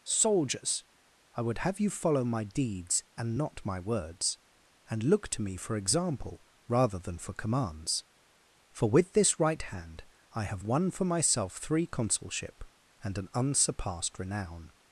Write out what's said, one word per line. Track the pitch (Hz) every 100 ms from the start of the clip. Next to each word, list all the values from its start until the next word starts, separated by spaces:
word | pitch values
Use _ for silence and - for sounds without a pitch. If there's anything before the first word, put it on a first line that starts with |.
Soldiers! | - - 220 202 139 - - - - _ _ _ _
I | -
would | 117 113
have | 170 196
you | 208
follow | - 170 143
my | 120 113
deeds | 104 143 127 95 87 - -
and | - 117 113
not | 151 -
my | 104 92
words, | 92 113 80 85 - - _ _ _ _ -
and | 113
look | 120 208 -
to | -
me | 101 92
for | - 110
example | 98 143 180 127 - - - _ -
rather | 120 127 95
than | - 85
for | -
commands; | - 107 127 107 76 80 - - _ _ _ _ _ _
for | - 113
with | 135 180
this | 214 196 -
right | 156 160
hand | - 92 82 80 - _ _
I | 117
have | 101 95
won | 104 135 185
for | -
myself | 185 170 - - 95 -
three | - 156 170
consulship, | - 107 - 98 - - - - _ _ _
and | 101 95
an | 95
unsurpassed | 127 135 139 - 143 - 87 - -
renown. | 92 104 87 85 80 _ _